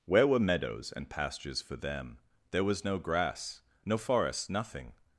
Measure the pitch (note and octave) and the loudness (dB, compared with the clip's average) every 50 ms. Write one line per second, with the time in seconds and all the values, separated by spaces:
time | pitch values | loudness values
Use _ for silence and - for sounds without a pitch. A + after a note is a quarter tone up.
0 | _ - F2 G#2+ C3+ D3 C3+ A#2+ G#2+ F2+ F2+ D#2+ C#2 A#1+ A1 A1 - - - - | _ 6 6 6 8 8 6 4 6 4 4 2 2 -4 -6 -8 -10 -10 -10 -10
1 | - - - D2+ D2 C#2 - - - C#2 C2 - - - C#2 A#1+ - C#2+ C#2+ C#2 | -10 -8 -4 -4 -4 -4 -4 -8 -10 -8 -8 -8 -8 -8 -10 -8 -6 -6 -6 -6
2 | C2 A#1+ A#1 - _ _ _ _ _ _ - F2+ G2 G2+ G2+ F#2+ - G2+ G2 F#2 | -8 -10 -14 -18 _ _ _ _ _ _ -2 0 2 2 0 0 0 -2 -2 -2
3 | D#2+ E2 E2 F2 F2+ C#2+ - - - - - - _ _ _ _ _ G2+ A2 A2+ | 0 0 2 2 2 0 -2 -6 -12 -12 -12 -14 _ _ _ _ _ -2 -2 -2
4 | - - C3 A#2 F2 C2+ - - - - F#2 G#2 A2+ - - C#2 B1 A#1+ - _ | 0 0 2 2 2 0 -2 -4 -6 -4 -4 -4 -4 -6 -10 -12 -12 -12 -18 _
5 | _ _ _ | _ _ _